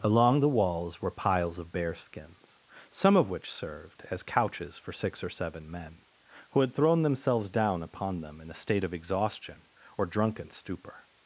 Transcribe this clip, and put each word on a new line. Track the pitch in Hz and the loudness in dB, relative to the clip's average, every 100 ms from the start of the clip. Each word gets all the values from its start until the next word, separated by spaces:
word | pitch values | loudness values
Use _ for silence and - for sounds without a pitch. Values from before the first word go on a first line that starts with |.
Along | 107 113 120 143 | 6 6 6 6
the | 147 | 4
walls | 123 95 85 87 - | 4 2 0 -6 -4
were | 95 | -6
piles | - 104 92 87 85 | 0 2 2 0 -4
of | 85 | -6
bearskins, | 90 85 80 - - 76 90 - - _ - - | -4 -2 -4 -12 -16 -16 -20 -20 -20 _ -20 -14
some | - 196 | 2 6
of | 202 98 | 6 4
which | 87 - | -2 -6
served | - 85 76 82 - - | -10 -10 -10 -16 -20 -8
as | 92 | -8
couches | - - 107 - 73 - | 0 2 2 -2 -10 -10
for | - | -12
six | - 98 - | -4 -4 -4
or | 90 | -8
seven | - 82 78 78 | -6 -6 -6 -12
men, | 85 80 82 _ _ _ - - | -12 -12 -18 _ _ _ -20 -2
who | 139 | 2
had | 131 | 2
thrown | 131 156 165 | 2 4 4
themselves | 156 131 - 117 101 | 2 2 2 0 0
down | 110 107 90 | 0 2 0
upon | 80 - 98 90 | -6 -6 -6 -4
them | 78 76 | -8 -12
in | 80 | -14
a | |
state | - - 101 | -12 0 0
of | 92 | 0
exhaustion | 85 82 95 104 - - 78 _ _ - - | -6 -2 0 0 -2 -14 -18 _ _ -12 -4
or | 92 | 0
drunken | 107 110 107 80 | 2 0 -2 -12
stupor. | - - 90 - - - _ | -14 -10 -10 -10 -20 -20 _